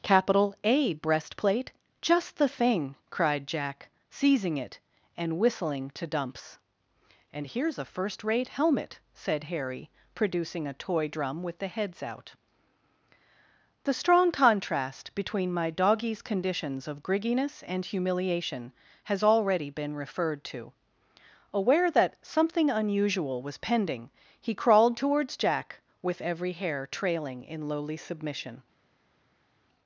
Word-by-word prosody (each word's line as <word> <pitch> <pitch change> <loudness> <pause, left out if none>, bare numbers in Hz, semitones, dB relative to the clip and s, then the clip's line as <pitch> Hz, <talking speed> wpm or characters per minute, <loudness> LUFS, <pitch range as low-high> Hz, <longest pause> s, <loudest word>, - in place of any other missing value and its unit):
"Capital 200 +1 +5
a 245 - +4
breastplate! 160 +9 0 0.3
Just 340 +1 +2
the 290 - +5
thing!" 235 - +1 0.2
cried 150 -5 +1
Jack, 140 -2 -5 0.2
seizing 255 - +3
it, 130 - -8 0.4
and 165 -1 -3
whistling 160 - 0
to 155 +4 -7
Dumps. 140 -5 -5 0.7
"And 150 0 -7
here's 270 - -2
a - - -5
first 190 +2 -5
rate 235 +4 +1
helmet," 310 0 +1
said 150 -1 -3
Harry, 145 -3 -6 0.2
producing 175 -7 -2
a - - -6
toy 155 +2 -2
drum 150 +2 -4
with 175 -1 -6
the 195 - -3
heads 200 -2 -5
out. - - -10 1.5
The 275 - +1
strong 350 +6 +6
contrast 205 - +2
between 195 -2 -2
my 170 -2 0
doggie's 215 +6 +2
conditions 180 - -3
of 145 -1 -8
grigginess 240 +10 -1
and 185 0 -3
humiliation 180 - -2 0.3
has 200 -2 -1
already 200 -8 +4
been 150 +1 -6
referred 150 +1 -3
to. 120 -3 -9 0.8
Aware 275 - +4
that - - +3
something 320 -2 +2
unusual 200 - 0
was 145 0 -8
pending, 190 - -1 0.3
he 225 -2 -3
crawled 230 +2 +7
towards 285 +2 +1
Jack - - -1 0.2
with 180 -1 -3
every 175 +2 -3
hair 160 -7 -4
trailing 150 -7 -3
in 155 +1 -9
lowly 150 +1 -4
submission. 150 -7 -8
180 Hz, 125 wpm, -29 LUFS, 150-220 Hz, 1.5 s, crawled